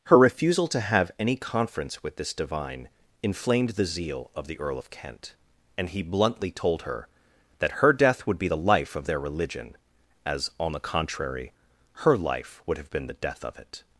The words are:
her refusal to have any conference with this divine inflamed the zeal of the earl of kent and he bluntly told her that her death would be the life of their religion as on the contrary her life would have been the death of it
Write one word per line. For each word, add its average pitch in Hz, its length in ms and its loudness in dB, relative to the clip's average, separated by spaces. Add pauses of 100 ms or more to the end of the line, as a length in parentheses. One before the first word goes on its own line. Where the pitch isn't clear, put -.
her 127 120 10
refusal 160 520 6
to 131 100 0
have 101 400 2
any 117 160 0
conference - 680 -4
with 76 140 -8
this - 160 -6
divine 71 560 -6 (340)
inflamed 120 480 0
the 101 140 0
zeal 80 500 -6
of 73 120 -6
the 82 120 -10
earl 71 200 -4
of - 120 -14
kent - 440 -16 (420)
and 90 140 -2
he 95 120 -4
bluntly 98 480 2
told 85 320 -2
her - 240 -8 (520)
that 76 120 0 (120)
her 147 100 6
death 131 340 2
would 98 120 0
be 92 100 -2
the 82 100 0
life 85 380 2
of 73 140 -4
their 78 140 0
religion 73 560 -6 (480)
as 71 260 -4 (100)
on 82 120 -2
the 73 80 -6
contrary 65 720 -4 (480)
her 143 180 4
life 65 480 -4
would 78 120 0
have 73 120 -14
been 73 160 -6
the - 80 -10
death - 300 -6
of 60 140 -10
it - 260 -18 (160)